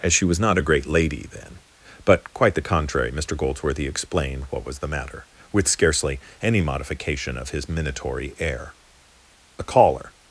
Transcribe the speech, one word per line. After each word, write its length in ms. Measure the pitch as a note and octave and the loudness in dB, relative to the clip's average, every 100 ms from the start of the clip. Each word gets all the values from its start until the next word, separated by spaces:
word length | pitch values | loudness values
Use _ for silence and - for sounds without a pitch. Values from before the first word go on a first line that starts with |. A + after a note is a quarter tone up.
As 100 | F2+ | 2
she 120 | - | 2
was 140 | F#2 E2+ | 4 4
not 180 | A2 F#2 | 4 4
a 60 | |
great 240 | D#2 D2 C#2 | 4 2 2
lady 400 | D#2+ D#2+ C#2+ - | 0 0 -2 -10
then, 280 | - - - _ _ - - | -16 -18 -20 _ _ -20 -4
but 280 | - F2+ - | 4 4 4
quite 220 | - A2+ | 2 4
the 60 | E2+ | 4
contrary, 500 | - E2 D2+ C2+ A#1+ | 0 0 0 -2 -2
Mister 240 | C#2 - | -4 -6
Goldsworthy 500 | D#2 C#2 C#2 D2+ C#2 | -2 -2 -2 -4 -2
explained 600 | C#2 B1+ - F2 C2+ C2+ C2+ | -4 -6 -2 -2 -2 -6 -6
what 160 | C2 | -8
was 140 | B1+ - | -8 -8
the 80 | D2 | -6
matter, 400 | D2 - - - - - | -6 -8 -14 -20 -20 -2
with 160 | G#2 F#2 | 0 2
scarcely 520 | - E2 - D2 C#2 - - | 4 4 4 -2 -4 -12 -4
any 180 | G#2+ A2+ | 0 2
modification 800 | D#2 C#2 C#2 - - C#2 - B1 | 2 -2 -6 -6 -6 -6 -6 -8
of 140 | B1 | -6
his 160 | D2 C#2+ | -8 -4
minatory 680 | D#2+ D2 C2 C#2 B1+ C2+ - | -4 -4 -6 -6 -6 -8 -6
air. 340 | - B1 - - _ - _ _ _ _ _ - | -4 -4 -10 -18 _ -20 _ _ _ _ _ -12
A 40 | |
caller 500 | - C3 F#2+ C2 - - _ | 2 6 6 4 -8 -20 _